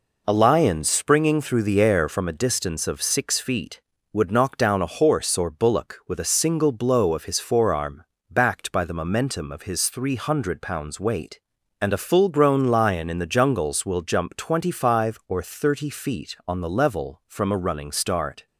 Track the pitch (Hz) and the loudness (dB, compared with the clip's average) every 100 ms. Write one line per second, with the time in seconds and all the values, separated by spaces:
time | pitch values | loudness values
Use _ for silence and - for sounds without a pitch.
0 | _ _ - 104 113 160 139 80 73 - | _ _ 0 6 6 6 4 2 -2 -2
1 | - 151 156 151 - 123 104 101 110 92 | 2 2 4 0 0 0 2 4 6 4
2 | 78 - 87 80 127 - 95 80 - 71 | 2 -2 -4 -2 -2 -2 -4 -4 -4 -4
3 | - - - - - 123 - - _ _ | -4 -4 -2 -6 -2 -6 -6 -16 _ _
4 | _ 104 92 113 131 - 110 98 85 - | _ -2 2 2 2 2 2 2 -2 2
5 | 156 90 - - 85 76 117 95 - - | 4 4 0 -2 -2 0 2 2 -4 -20
6 | - 85 85 - 160 165 151 110 123 127 | -8 -6 -2 0 0 2 0 0 0 2
7 | 92 78 - - - 120 110 78 73 73 | 2 0 -4 -8 0 2 2 0 -4 -10
8 | _ _ _ 90 123 - - 95 85 82 | _ _ _ 0 0 -2 -4 -4 -2 -4
9 | 82 107 135 101 71 73 - 85 - - | -2 0 -2 -6 -8 -10 -8 -4 -4 -4
10 | 135 123 - 151 95 78 - 87 76 - | -4 -4 -2 -2 -2 -6 -6 -6 -6 -4
11 | 104 98 - - _ _ _ _ 101 98 | -4 -4 -8 -18 _ _ _ _ -2 -2
12 | - 175 196 143 147 139 131 113 110 87 | 2 4 4 4 4 4 2 4 2 0
13 | 82 85 85 123 135 113 76 71 98 90 | -4 -4 0 2 2 2 -2 -4 -4 -4
14 | 85 101 87 - - 165 175 - 123 117 | 0 -2 -2 -8 -4 -2 -2 0 0 2
15 | 110 110 _ 92 - - 147 143 147 - | 0 -6 _ -6 -6 -2 -2 -2 -6 -6
16 | - 95 - - - 90 82 98 147 95 | -6 -6 -8 -12 -6 -4 -2 0 0 -2
17 | 67 - _ - 98 101 90 76 73 - | -8 -12 _ -4 -2 0 -2 -4 -6 -6
18 | - 87 73 - _ | -2 -2 -4 -8 _